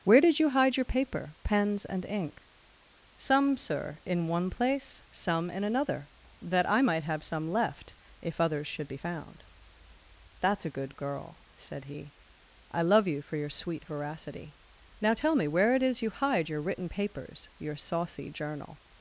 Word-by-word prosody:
Where 225 +7 +10
did 330 -2 +6
you 315 -1 +6
hide 265 -1 +5
your 260 - +2
paper, 255 - -2
pens, 205 -1 +2
and 185 -1 -4
ink? 195 -8 -4 0.8
Some, 275 +1 +4
sir, 150 - 0
in 175 -2 0
one 170 +2 0
place, 260 +6 -1
some 170 0 -1
in 190 +3 -3
another; 210 - -1 0.3
that 180 0 +2
I - - +5
might 165 -12 +3
have 155 -1 -3
some 160 0 -2
left, 230 +5 -1 0.3
if 170 -1 -3
others 155 -3 +1
should 150 0 -4
be 135 - -7
found., 165 +2 -7 1.0
That's 195 +1 +1
a 160 - -3
good 135 0 -6
girl! 140 0 -7 0.2
said 135 - -8
he; 145 0 -11 0.6
I 170 - -1
love 200 +3 +6
you 145 -3 -1
for 155 - -8
your 145 -1 -2
sweet 160 +3 -1
veracity. 150 -1 -8 0.5
Now 220 +1 +4
tell 305 +7 +2
me 235 - +3
where 195 - +5
it 265 - +3
is 255 -2 +2
you 220 - 0
hide 185 - +1
your 150 -1 -2
written 180 0 -3
papers, 205 +1 -5
your 150 0 -5
saucy 170 +3 -3
journal? 150 0 -7
175 Hz, 175 wpm, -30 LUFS, 150-220 Hz, 1.0 s, Where